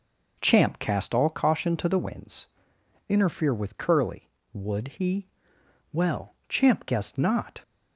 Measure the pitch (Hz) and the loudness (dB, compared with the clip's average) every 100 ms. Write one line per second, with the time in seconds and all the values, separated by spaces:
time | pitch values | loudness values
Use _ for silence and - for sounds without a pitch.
0 | _ _ _ _ - 220 123 - - 101 | _ _ _ _ 4 4 4 0 -2 -2
1 | - 120 151 - 151 156 170 165 170 185 | 0 0 0 0 0 0 -2 -2 0 -2
2 | 101 - - - - _ _ _ _ _ | -2 -8 -8 -8 -8 _ _ _ _ _
3 | - 202 185 - 151 110 101 - - 160 | -2 2 2 2 0 0 -4 -4 2 2
4 | 101 - _ _ _ 101 98 104 127 - | 2 -4 _ _ _ -8 -4 -4 -6 -4
5 | 180 190 - _ _ _ _ _ _ 156 | -2 -2 -6 _ _ _ _ _ _ -2
6 | 175 117 - _ _ - 269 - - 113 | -2 -2 -8 _ _ 2 2 2 0 -2
7 | - - 170 233 - - _ _ _ | 0 -2 0 0 -4 -16 _ _ _